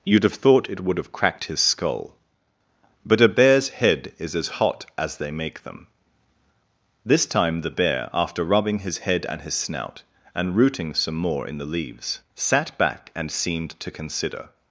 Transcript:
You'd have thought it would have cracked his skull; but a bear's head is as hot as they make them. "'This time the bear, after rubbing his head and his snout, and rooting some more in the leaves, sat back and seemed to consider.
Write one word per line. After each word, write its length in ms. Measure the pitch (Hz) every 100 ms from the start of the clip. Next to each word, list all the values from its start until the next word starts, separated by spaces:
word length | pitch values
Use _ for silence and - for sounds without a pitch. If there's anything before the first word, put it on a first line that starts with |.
You'd 200 | - 101
have 100 | 101
thought 340 | - 135 131 -
it 100 | 92
would 180 | 92 85
have 140 | 76
cracked 340 | - 95 -
his 140 | - 78
skull; 560 | - - 85 57 50 _ _ _ _ _ _ _ _ _
but 160 | - 110
a 60 | 113
bear's 420 | 98 131 135 135
head 440 | - 113 73 - -
is 160 | 85
as 240 | 80 - -
hot 260 | 107 - - -
as 200 | 78 -
they 140 | 73
make 320 | 78 78 -
them. 240 | - - - _ _ _ _ _ _ _ _ _ _ _
"'This 200 | 107 160
time 360 | - - 85 82
the 100 | 78
bear, 380 | 80 87 65 58
after 300 | - 85 -
rubbing 360 | 85 104 104 104
his 200 | 95 82
head 260 | - 90 -
and 140 | 78
his 140 | 78
snout, 480 | - - 71 50 - _ _ _
and 200 | - 90
rooting 380 | 95 135 135 80
some 220 | 71 -
more 320 | 80 90 71 53
in 100 | 73
the 80 |
leaves, 560 | 73 82 71 57 - - _
sat 420 | - - 135 160 -
back 340 | 82 - -
and 160 | 82 76
seemed 400 | - 90 82 82 -
to 120 | -
consider. 580 | 80 78 - 78 - - _ _